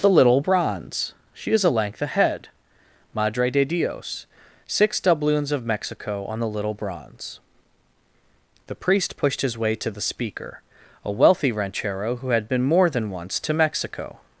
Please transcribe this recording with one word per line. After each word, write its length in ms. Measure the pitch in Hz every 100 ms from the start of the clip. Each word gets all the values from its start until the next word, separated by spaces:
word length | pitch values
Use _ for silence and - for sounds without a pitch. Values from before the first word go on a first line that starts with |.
"The 80 | 202
little 320 | 175 123 127
bronze! 720 | 147 185 143 95 58 - - - _
She 200 | - -
is 120 | 214
a 60 | 185
length 320 | 117 104 -
ahead! 460 | 143 196 170 92 - _ _ _ _ _ _
Madre 380 | 107 107 117 123
de 120 | 139
dios! 640 | 139 170 127 57 - - - _ - _
Six 340 | - - 208 -
doubloons 520 | 185 160 147 151 143
of 120 | 143
Mexico 640 | 117 107 - 110 - 101
on 140 | 98 110
the 80 | 113
little 260 | 107 104
bronze!" 640 | 107 101 87 58 - - - _ _ _ _ _ _ _ _ _ _ _ _
The 80 | -
priest 420 | - - 196 -
pushed 260 | - 143 -
his 180 | 131 113
way 160 | 113
to 160 | 110 117
the 100 | 101
speaker, 640 | - - 113 - - - _ _ - -
a 60 | 110
wealthy 400 | 104 151 180 135
ranchero 640 | 107 98 - 107 95 107
who 140 | 123 127
had 200 | 117 110
been 140 | 127
more 260 | 131 170 180
than 220 | 131 107
once 280 | 92 90 -
to 120 | -
Mexico. 680 | 156 156 - - - 80 - _ _